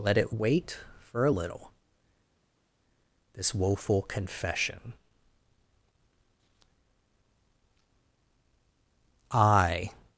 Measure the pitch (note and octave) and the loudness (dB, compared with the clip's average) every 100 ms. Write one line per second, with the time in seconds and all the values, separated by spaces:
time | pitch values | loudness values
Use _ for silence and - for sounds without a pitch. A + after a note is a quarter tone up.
0 | G2+ G#2 G#2 A2 A2 D#3 - - - - | 2 0 0 -2 0 0 -2 -16 -18 -20
1 | - A#2 C#3 F#2+ E2+ - - _ _ _ | -10 -2 0 0 -4 -10 -18 _ _ _
2 | _ _ _ _ _ _ _ _ _ _ | _ _ _ _ _ _ _ _ _ _
3 | _ _ _ - - G2+ F#2 G2+ - G2 | _ _ _ -8 -6 0 0 0 2 0
4 | - - F#2 - F2+ - - F#2 A#2 - | 0 -8 -8 -6 -6 -4 -6 -6 -18 -20
5 | _ _ _ _ _ _ _ _ _ _ | _ _ _ _ _ _ _ _ _ _
6 | _ _ _ _ _ _ _ _ _ _ | _ _ _ _ _ _ _ _ _ _
7 | _ _ _ _ _ _ _ _ _ _ | _ _ _ _ _ _ _ _ _ _
8 | _ _ _ _ _ _ _ _ _ _ | _ _ _ _ _ _ _ _ _ _
9 | _ _ _ A#2 G#2+ G2+ F2 E2+ G2 - | _ _ _ 4 6 6 4 0 -6 -12
10 | - | -20